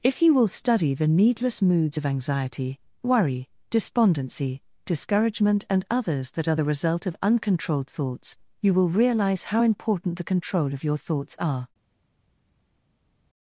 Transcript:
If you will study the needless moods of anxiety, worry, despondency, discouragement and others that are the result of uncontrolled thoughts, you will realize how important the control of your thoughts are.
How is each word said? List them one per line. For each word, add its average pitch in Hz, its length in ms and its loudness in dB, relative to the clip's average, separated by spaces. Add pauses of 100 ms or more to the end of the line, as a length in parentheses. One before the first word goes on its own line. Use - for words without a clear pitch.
If 269 160 2
you 330 140 6
will 254 140 4
study 180 480 0
the 151 120 0
needless 226 540 2
moods 170 380 2
of 143 80 -2
anxiety, 135 760 -4 (240)
worry, 165 460 0 (200)
despondency, 151 920 0 (220)
discouragement 208 840 0
and 190 220 0
others 160 420 -2
that 160 140 -4
are 160 80 2
the 151 160 0
result 165 380 -2
of 170 160 -6
uncontrolled 185 640 0
thoughts, - 500 -6 (240)
you 196 140 2
will 185 140 2
realize 202 560 0
how 226 180 0
important 202 580 -2
the 175 120 -8
control 165 440 0
of 135 80 -8
your 151 140 0
thoughts 143 420 -6
are. 135 300 -2 (1800)